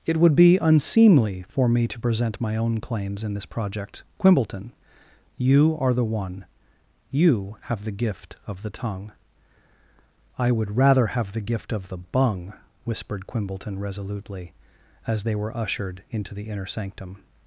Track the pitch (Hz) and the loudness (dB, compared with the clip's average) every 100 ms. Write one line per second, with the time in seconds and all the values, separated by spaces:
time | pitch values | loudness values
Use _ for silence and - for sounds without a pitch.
0 | - 160 165 147 175 180 165 156 - 220 | -2 4 4 8 6 6 4 4 4 6
1 | 226 156 107 92 - - 123 120 117 117 | 8 6 4 -4 -6 0 2 2 0 -2
2 | 120 110 117 - 110 110 117 113 - 110 | -2 0 -2 -2 -4 -2 -2 -2 -4 -6
3 | 98 101 107 101 - - 104 101 98 - | -4 -4 -4 -6 -6 -6 -6 -6 -10 -14
4 | _ _ 190 165 113 95 113 _ _ _ | _ _ 4 4 2 -8 -12 _ _ _
5 | _ _ _ - 123 139 156 156 131 123 | _ _ _ -2 2 4 4 2 0 0
6 | 113 110 95 92 - _ _ _ _ _ | 0 -2 -4 -8 -14 _ _ _ _ _
7 | _ 135 170 110 98 104 - 110 107 98 | _ 2 4 4 -2 -12 -6 -4 -4 -4
8 | 117 98 - - - 95 104 - 117 95 | -4 -4 -14 -16 -12 -8 -8 -6 -6 -6
9 | 104 - _ _ _ _ _ _ _ _ | -10 -16 _ _ _ _ _ _ _ _
10 | _ _ _ - 123 117 104 107 135 131 | _ _ _ -2 0 0 0 2 4 4
11 | 113 123 98 107 101 113 - 110 95 90 | 2 -2 -4 -6 -4 -4 -4 -6 -6 -12
12 | 90 127 131 95 90 - _ _ - 110 | -4 0 0 0 -8 -16 _ _ -6 -6
13 | - 101 - 113 98 95 107 98 101 95 | -6 -10 -6 -6 -4 -6 -8 -6 -6 -6
14 | 98 104 98 98 90 _ _ _ _ _ | -6 -8 -8 -12 -12 _ _ _ _ _
15 | - 110 107 107 107 117 110 - 98 92 | -4 -2 -2 -2 -4 -4 -4 -4 -6 -8
16 | _ 107 98 101 107 104 95 - 98 - | _ -6 -6 -8 -8 -6 -6 -6 -8 -8
17 | 95 98 _ _ | -14 -14 _ _